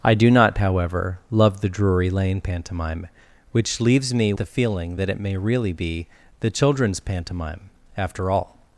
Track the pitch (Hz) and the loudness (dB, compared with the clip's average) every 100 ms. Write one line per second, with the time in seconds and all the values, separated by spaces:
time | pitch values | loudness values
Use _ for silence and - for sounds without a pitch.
0 | 113 110 117 123 107 - 98 92 87 90 | 4 6 6 8 6 4 0 0 -2 -4
1 | 92 92 _ 110 107 98 101 90 101 90 | -6 -8 _ 4 4 4 -4 0 2 2
2 | 92 95 95 95 - 87 - 87 80 80 | 2 0 0 -2 -4 -8 -8 -6 -6 -6
3 | 85 _ _ _ _ 117 110 - 117 131 | -10 _ _ _ _ -2 -2 0 2 2
4 | 131 120 107 98 98 - 117 95 85 90 | 2 0 0 0 -4 -2 -2 -2 -6 -4
5 | 95 98 101 95 104 123 107 82 85 82 | -4 -4 -4 -4 -2 -2 -2 -4 -4 -6
6 | 80 _ _ _ 113 - 143 135 117 92 | -10 _ _ _ -4 0 0 2 -2 -2
7 | - 92 85 90 78 85 98 _ _ - | -6 -6 -6 -8 -8 -10 -18 _ _ -8
8 | 92 - 95 95 90 _ _ | -6 -4 -2 -2 -4 _ _